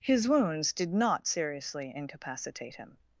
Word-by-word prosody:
His 255 -4 +4
wounds 165 - +3
did 180 -2 -2
not 225 +4 +2
seriously 145 -4 -3
incapacitate 140 -2 -9
him. - - -17
155 Hz, 130 wpm, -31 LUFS, 145-225 Hz, -, His